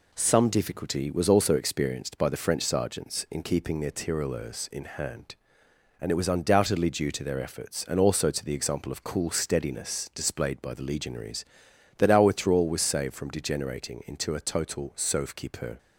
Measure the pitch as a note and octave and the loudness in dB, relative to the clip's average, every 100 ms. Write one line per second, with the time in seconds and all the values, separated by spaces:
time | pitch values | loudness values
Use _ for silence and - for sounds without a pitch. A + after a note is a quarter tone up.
0 | _ - - A2+ A#2 G#2+ F2+ - - C#2 | _ -4 4 6 6 2 0 -6 -6 -4
1 | C#2+ C#2+ F2 G2+ - D2 - - C#2 B1+ | -2 0 6 6 6 2 2 -2 -2 -2
2 | - - D2 C#2+ - D#2+ - C#2+ B1 - | -8 -2 -2 0 0 0 0 -2 -2 -8
3 | - - - - - F2+ - D#2 D2 - | -10 -10 -6 -8 0 0 0 -4 -4 -6
4 | - D#2+ C#2 A#1+ A#1 A1 - C#2 C2 - | -4 -2 -2 -6 -8 -10 -8 -10 -10 -8
5 | C#2 A#1 - - _ _ _ _ _ _ | -8 -8 -18 -20 _ _ _ _ _ _
6 | F2 E2+ F2+ F2+ D#2+ G2+ G2+ F#2 E2+ - | 0 0 2 0 4 4 4 2 0 0
7 | D2 - C#2 C2 C2 - - - - F2+ | -4 -4 -6 -6 -6 -10 -12 -10 -2 4
8 | G2 G2 D#2 - D2 C#2+ - C#2+ C2+ B1+ | 6 6 2 0 -4 -2 -2 -4 -6 -8
9 | - G2 E2+ - - E2+ D2+ B1 - - | -4 -2 -2 -2 0 0 0 -8 -8 -8
10 | - - - - D2 C2+ B1+ B1+ C2+ D2 | -8 -4 -4 -2 -4 -4 -10 -8 -4 -4
11 | C#2 B1 A1 A1+ - - - _ _ - | -6 -8 -8 -10 -12 -20 -20 _ _ 2
12 | G2+ G#2 G#2 - G2 F2+ E2+ E2 - D2+ | 6 8 8 6 4 4 4 0 0 0
13 | C2+ - C#2+ D#2 - D2 C2+ B1 - A#1+ | -4 -6 -10 -8 -4 -4 -4 -6 -10 -14
14 | - D2 - D2+ - E2+ D#2 - C#2 - | -14 -6 -4 -4 -2 -2 -2 -6 -8 -6
15 | - D2+ C#2 - C2 - A#1 A#1 _ | -2 -2 -2 -8 -12 -8 -10 -10 _